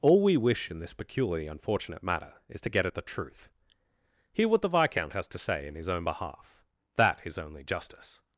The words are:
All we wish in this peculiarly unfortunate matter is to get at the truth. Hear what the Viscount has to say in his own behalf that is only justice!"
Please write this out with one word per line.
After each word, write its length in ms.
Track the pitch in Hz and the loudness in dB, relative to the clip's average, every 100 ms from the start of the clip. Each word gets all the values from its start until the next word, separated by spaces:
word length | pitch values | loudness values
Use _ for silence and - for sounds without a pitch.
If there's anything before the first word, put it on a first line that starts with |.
All 180 | 143 113 | 8 8
we 140 | 202 | 6
wish 360 | 165 117 120 - | 4 4 2 -2
in 80 | 82 | -8
this 160 | 82 | -10
peculiarly 500 | - 87 - 113 82 | -10 -6 -2 0 0
unfortunate 560 | 76 76 - 101 - 82 | -4 -6 -2 -2 -2 -8
matter 320 | 90 85 - - _ | -2 -2 -4 -20 _
is 100 | - | -10
to 100 | - | 0
get 160 | 101 | 0
at 100 | 90 | 0
the 60 | 87 | -4
truth. 480 | - - - - - _ _ _ _ _ _ _ _ | -8 -8 -8 -12 -20 _ _ _ _ _ _ _ _
Hear 140 | - 220 | 0 2
what 140 | 220 | 4
the 80 | 196 | 4
Viscount 420 | 170 156 - 78 | 2 2 0 -4
has 160 | 95 - | -6 -6
to 120 | 92 | -6
say 280 | - 82 71 | -2 -2 -4
in 80 | |
his 140 | 78 85 | -6 -4
own 160 | 87 | -2
behalf 580 | 82 78 85 - - - _ _ _ | -2 -4 -8 -10 -20 -20 _ _ _
that 260 | - 110 - | 2 2 2
is 160 | 87 80 | -8 -8
only 240 | 76 76 | -10 -12
justice!" 580 | 71 90 - - - - _ | -6 -6 -6 -14 -16 -18 _